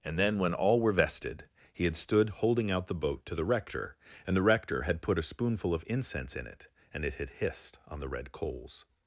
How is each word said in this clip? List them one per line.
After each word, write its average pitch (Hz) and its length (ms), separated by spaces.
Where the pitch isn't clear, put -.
And 78 140
then 101 220
when 87 140
all 110 260
were 113 120
vested 76 580
he 87 120
had 82 100
stood 107 340
holding 110 400
out 92 180
the - 60
boat 73 320
to - 100
the 80 100
rector 104 500
and 92 80
the 92 60
rector 101 420
had 82 180
put 95 160
a 82 60
spoonful 113 500
of 80 120
incense 107 480
in 62 120
it - 200
and 76 120
it 69 100
had 71 160
hissed - 560
on - 140
the 67 80
red 65 240
coals. - 540